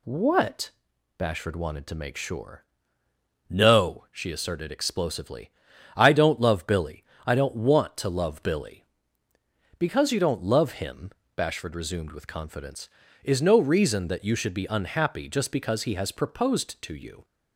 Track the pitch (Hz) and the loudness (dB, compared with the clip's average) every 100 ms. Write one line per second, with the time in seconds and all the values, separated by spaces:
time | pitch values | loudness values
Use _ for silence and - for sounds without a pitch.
0 | - 143 247 359 - - - _ _ _ | -8 0 2 2 0 -6 -14 _ _ _
1 | _ _ 82 82 85 82 85 73 71 80 | _ _ -4 -4 -8 -6 -6 -8 -10 -10
2 | 71 - - 80 50 - _ _ _ _ | -8 -10 -8 -10 -10 -20 _ _ _ _
3 | _ _ _ _ _ 90 110 113 85 80 | _ _ _ _ _ 6 8 8 4 -6
4 | _ - 90 - - 82 78 - - - | _ -10 -8 -8 -8 -8 -10 -6 -6 -4
5 | 85 - 80 58 - _ _ - - - | -4 -6 -10 -14 -16 _ _ -20 -14 6
6 | 127 151 156 120 117 101 - 101 78 - | 6 8 4 6 4 4 2 0 0 -10
7 | _ _ - 123 139 113 117 147 - - | _ _ -2 0 0 0 4 4 2 -6
8 | 101 87 85 78 92 78 60 - _ _ | -6 -2 -4 -2 -4 -4 -8 -18 _ _
9 | _ _ _ _ _ _ _ _ 175 269 | _ _ _ _ _ _ _ _ 0 2
10 | 285 220 175 107 90 127 165 - 73 - | 2 2 2 0 2 4 2 -4 -10 -10
11 | 92 _ _ - 82 - 87 82 82 90 | -16 _ _ -4 -4 -4 -10 -8 -6 -6
12 | 78 80 - 80 80 - 71 73 - _ | -8 -12 -12 -12 -10 -12 -14 -16 -20 _
13 | _ _ - 131 165 226 139 180 185 104 | _ _ -2 2 6 6 6 2 2 0
14 | 87 90 101 117 110 92 92 107 90 160 | -2 -4 -2 -2 -2 -4 -4 -4 -4 -2
15 | 156 - 69 139 135 139 - 113 - 92 | -2 -4 -6 -6 -4 -4 -4 -4 -4 -4
16 | 101 - 143 - 254 247 - - - 73 | -6 -4 -6 -2 -2 -2 -4 -12 -14 -12
17 | 57 - _ _ _ | -14 -18 _ _ _